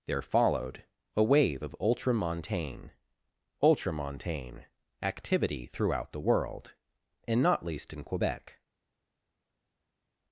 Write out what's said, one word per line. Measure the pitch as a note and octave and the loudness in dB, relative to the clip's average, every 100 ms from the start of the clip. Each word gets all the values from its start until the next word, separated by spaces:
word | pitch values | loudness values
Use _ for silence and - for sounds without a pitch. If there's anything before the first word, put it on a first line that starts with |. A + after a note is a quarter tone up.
| - | -2
There | C#2 | -4
followed | C2+ A2+ A2+ C#2 B1+ - - _ _ | 2 2 4 2 -4 -10 -20 _ _
a | - | 0
wave | A2 D3 G#2 C2+ | 4 4 4 0
of | D2+ - | -6 -2
ultramontane | G#2 B2 - A#2 E2+ E2+ - F#2+ D2 A1+ G1+ _ _ _ _ _ _ _ | 0 2 0 0 0 -2 -2 -2 -2 -8 -14 _ _ _ _ _ _ _
ultramontane | D3+ D#3 F#2+ D#2 C#2+ C#2 F2+ D#2 B1 A1+ - _ _ _ | 4 4 2 -2 -4 -4 -4 -6 -6 -14 -18 _ _ _
activity | F#2+ - - F#3 G#2 C#2 A#1 | -6 -6 -2 0 0 -2 -6
throughout | - G#2 C2+ A#1+ | -2 0 0 -4
the | D#2 | -4
world, | F2 G#2 A#1 G#1 - _ _ _ _ _ - | 2 2 0 -6 -14 _ _ _ _ _ -2
and | A2+ | 2
not | D#3+ F3 E2+ | 2 2 -2
least | D2+ - | -4 -6
in | D2+ | -8
Quebec. | - F2+ F2+ - - - _ _ _ _ _ _ _ _ _ _ _ _ _ _ _ _ _ | -4 -2 0 -2 -10 -20 _ _ _ _ _ _ _ _ _ _ _ _ _ _ _ _ _